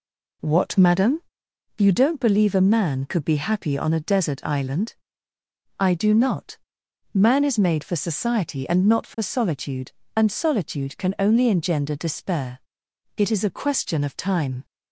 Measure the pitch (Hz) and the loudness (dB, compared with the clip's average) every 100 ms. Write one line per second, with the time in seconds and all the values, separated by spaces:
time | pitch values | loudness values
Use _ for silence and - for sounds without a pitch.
0 | _ _ _ _ 156 156 - - 180 175 | _ _ _ _ 0 0 2 4 4 4
1 | 208 311 _ _ _ _ _ - 196 185 | 2 0 _ _ _ _ _ 0 0 4
2 | 277 330 226 202 208 185 190 226 180 131 | 0 2 0 2 2 2 2 2 0 -2
3 | 139 170 147 151 147 214 151 139 156 160 | -2 -4 -2 -2 -2 -4 -2 -2 0 -2
4 | - 196 165 139 - 143 131 143 226 _ | 0 -2 0 -4 -2 -2 -2 -4 -4 _
5 | _ _ _ _ _ _ _ - 190 175 | _ _ _ _ _ _ _ -2 0 2
6 | 214 214 262 175 - - _ _ _ _ | 2 4 2 -2 -8 -20 _ _ _ _
7 | _ 190 214 277 285 247 180 160 - 165 | _ 2 4 4 2 2 2 0 -2 -4
8 | 170 - 233 240 170 135 131 185 196 226 | -4 -4 -2 -2 -2 -6 0 2 4 2
9 | - - 208 - 208 143 - 131 131 _ | -2 -8 -4 -2 -2 -2 -6 -6 -8 _
10 | - - 220 - 320 254 - 147 139 - | -4 0 0 0 0 0 -2 -6 -6 -4
11 | 185 - 196 226 247 185 170 151 143 147 | -4 0 0 2 2 0 0 -2 -2 -4
12 | 165 - - 165 127 123 _ _ _ _ | -6 -6 -4 -4 -4 -10 _ _ _ _
13 | _ - 202 214 202 - 285 277 - 156 | _ -4 -2 0 -2 -2 -4 -4 -2 -2
14 | 143 - 190 185 139 131 - _ _ | -2 -4 -2 -2 -2 -6 -10 _ _